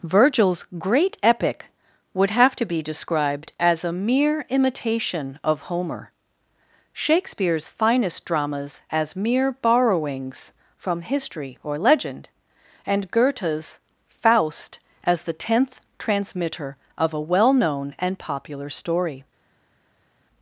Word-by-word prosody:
Virgil's 195 Hz, -, +4 dB
great 260 Hz, -, +2 dB
epic 235 Hz, +2 st, +2 dB, 0.4 s
would 195 Hz, +2 st, +2 dB
have 245 Hz, +4 st, +6 dB
to 235 Hz, -, -2 dB
be 165 Hz, -4 st, -3 dB
described 150 Hz, -1 st, -2 dB
as 175 Hz, -1 st, +3 dB
a 170 Hz, -, -1 dB
mere 270 Hz, -, +1 dB
imitation 225 Hz, -, -1 dB
of 155 Hz, -1 st, +1 dB
Homer, 175 Hz, 0 st, -5 dB, 0.8 s
Shakespeare's 195 Hz, -, 0 dB
finest 225 Hz, -4 st, +1 dB
dramas 145 Hz, -3 st, -3 dB
as 155 Hz, +2 st, -1 dB
mere 250 Hz, +7 st, +1 dB
borrowings 185 Hz, -, 0 dB, 0.2 s
from 175 Hz, -2 st, -4 dB
history 170 Hz, -, -5 dB
or 150 Hz, 0 st, -4 dB
legend, 280 Hz, -, +2 dB, 0.6 s
and 200 Hz, -2 st, -1 dB
Goethe's' 205 Hz, -, 0 dB, 0.3 s
Faust' 225 Hz, -10 st, +2 dB, 0.3 s
as 175 Hz, -1 st, +1 dB
the 165 Hz, -, -4 dB
tenth 235 Hz, +9 st, 0 dB, 0.2 s
transmitter 175 Hz, -, -3 dB, 0.2 s
of 160 Hz, 0 st, +1 dB
a 150 Hz, -1 st, -3 dB
well 185 Hz, -, +4 dB
known 145 Hz, -, +1 dB
and 180 Hz, +1 st, -2 dB
popular 145 Hz, -1 st, -7 dB
story. 165 Hz, -3 st, -3 dB
180 Hz, 110 wpm, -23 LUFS, 155-235 Hz, 0.8 s, have